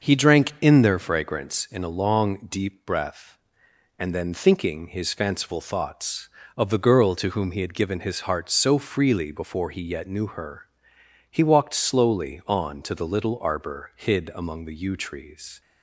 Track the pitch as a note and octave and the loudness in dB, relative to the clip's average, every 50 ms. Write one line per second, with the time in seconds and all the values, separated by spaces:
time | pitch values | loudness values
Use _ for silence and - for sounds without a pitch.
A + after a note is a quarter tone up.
0 | - - C#3 C3 C#3 D3+ D3 D3 C3+ - - - - D3+ D3 C#3 A#2 G#2 F#2+ F2 | 4 2 2 6 8 8 8 8 6 2 -4 2 6 8 8 8 8 6 4 2
1 | - - E2+ D#2+ D#2 - - D2 C#2 - - - - _ - F#2+ F2+ E2+ E2+ F2+ | -2 -2 -2 -2 -2 -4 -6 -8 -6 -6 -6 -8 -8 _ -8 -8 -8 -6 -4 -2
2 | G2 G#2 G#2+ A2 G#2+ G2+ G2 F#2+ - F#2+ - F#2+ F#2+ G2 _ _ _ - F#2 D#2+ | 0 2 2 2 2 0 -2 -6 -10 -10 -6 -4 -6 -6 _ _ _ -4 -4 -4
3 | D2 D2 - - - - _ _ _ _ _ _ _ _ _ _ _ _ _ - | -4 -6 -10 -16 -20 -20 _ _ _ _ _ _ _ _ _ _ _ _ _ -8
4 | F2+ F2+ F2 F2+ F2 F2 E2+ - - F#3+ G3 F#3+ - F2+ D#2 D#2 E2+ E2 - F#2+ | -6 -4 -4 -4 -4 -4 -6 2 4 4 4 4 0 -6 -6 -6 -14 -10 -8 -6
5 | F2 - - - G#2 G2+ F#2 - - - F2 E2 - - - F#2+ D#2 D2 - _ | -6 -6 -4 -2 -2 -2 -2 -4 -6 -6 -8 -8 -8 -6 -6 -6 -6 -6 -8 _
6 | - - - - - _ _ - - - _ - A2+ G2 A2 G2 - A#2+ B2+ C3 | -10 -8 -8 -10 -14 _ _ -20 -20 -16 _ -4 -2 0 0 2 4 6 6 6
7 | A2+ F#2+ F2+ - - F#2 - G#2+ G2 F#2 E2+ G2+ F#2 F2 - - G#2 F#2 G2 F2 | 6 4 2 0 -4 -4 -2 -2 -4 -4 -4 -4 -6 -6 -2 -4 -2 -2 -2 -6
8 | - G2 F2+ - - - F#2 F2 E2 - - - - C3 C#3+ C#3 C#3 - - C#3 | -6 -6 -6 -6 -4 -4 -4 -4 -2 -2 0 0 4 4 2 2 0 -4 -2 2
9 | C#3+ C3+ A#2+ F#2 D#2 D2+ D2 - E2 - - F#2+ F2 D#2+ - - E2+ E2 F2 D#2+ | 2 4 4 2 0 -4 -8 -10 -10 -6 -4 -4 -4 -4 -6 -8 -6 -6 -6 -6
10 | F2+ F#2+ G2 G2+ G#2+ G2+ - - E2 D2 C#2+ - - _ _ _ _ _ _ _ | -6 -6 -4 -4 -4 -4 -6 -10 -12 -12 -14 -18 -20 _ _ _ _ _ _ _
11 | _ _ _ _ _ _ - - D#3+ D#3 D#3 D3 D3 - - - - - - B2+ | _ _ _ _ _ _ 0 0 4 6 4 4 4 2 -4 -2 -2 2 4 4
12 | A#2+ A#2 A2 F#2 D#2 C#2 - E2 _ - G#2 F#2+ E2 D2 D2 C#2 - - F2+ - | 4 4 2 0 -2 -6 -8 -10 _ -2 0 0 0 -4 -8 -10 -8 -8 -6 -6
13 | E2+ E2 F#2+ G#2+ G2+ A2 A#2 - - E2 D2+ D2+ - D#2 C#2+ C#2+ - - _ _ | -4 -2 -2 -2 -2 -2 -4 -2 -4 -4 -4 -4 -6 -10 -12 -12 -14 -18 _ _
14 | - - G#2 F#2 E2 - - F#2 F2 E2 D#2+ E2 E2 D#2+ D#2 D2+ F2+ F#2+ F#2+ F2+ | -2 0 0 0 -2 -8 -10 -10 -8 -8 -8 -10 -12 -12 -10 -6 -6 -6 -4 -6
15 | - - - C#2+ D2+ D2+ D2+ - - - - - _ _ _ _ | -8 -10 -12 -14 -16 -18 -20 -18 -16 -16 -18 -18 _ _ _ _